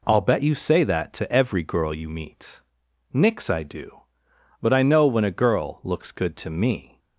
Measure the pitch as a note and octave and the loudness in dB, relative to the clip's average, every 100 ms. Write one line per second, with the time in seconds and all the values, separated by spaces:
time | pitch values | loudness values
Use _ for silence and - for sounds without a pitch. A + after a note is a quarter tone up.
0 | - G#2+ G2 D3 D3 D3+ - D#3+ A#2+ E2 | 4 2 4 2 0 -2 2 2 4 0
1 | D#2 - G#2 B2 C3 F#2 D#2+ F2 D#2 D#2+ | -4 -8 0 0 2 -2 -2 -2 -2 -4
2 | D#2+ D#2+ - _ - - _ _ _ _ | -8 -8 -10 _ -20 -20 _ _ _ _
3 | _ B2+ G#3 A3 - E2 D2+ D#2 - - | _ 2 2 0 -4 -4 -4 -12 -14 -18
4 | _ _ _ _ _ _ A2+ C3 C3+ D#3 | _ _ _ _ _ _ 0 2 4 4
5 | D3 A#2 G#2 F2 A#2+ G#2 D2 - - F2+ | 4 2 0 2 0 2 -4 -8 -6 -4
6 | - - F2+ - F2 D#2+ A#2+ G2 - _ | -6 -4 -4 -4 -6 -2 -2 -2 -10 _
7 | _ | _